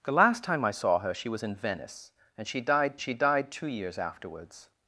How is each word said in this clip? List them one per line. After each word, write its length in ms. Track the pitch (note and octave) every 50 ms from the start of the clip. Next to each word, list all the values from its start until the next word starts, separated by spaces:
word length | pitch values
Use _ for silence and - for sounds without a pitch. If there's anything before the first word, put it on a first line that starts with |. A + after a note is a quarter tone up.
| -
The 80 | -
last 320 | C#3 D#3+ G3+ A#3 A#3 A#3 -
time 220 | F#3 E3+ D3 B2
I 60 | G#2
saw 260 | G2+ - - G2 F2
her 160 | F2 G2+ F#2+ F2
she 160 | - - A#2
was 140 | A2+ G#2+ A2+
in 120 | G#2+ G2+
Venice, 560 | F#2 - A2 F#2+ D#2+ B1+ - - - - - _ _ _ _ _
and 120 | - G#2+
she 120 | - - C3
died 380 | A#2+ C#3 C#3+ D3 C#3+ C#3+ C#3+ -
she 120 | - C#3+
died 380 | B2 A#2 D3 C#3+ D3 C#3 C3+ -
two 160 | - - D#3+
years 320 | D3+ B2+ G#2+ F#2+ F2+ F2 F#2+
afterwards. 720 | F2 E2 - - - F2+ D#2+ D#2+ E2+ - - - - _ _ _ _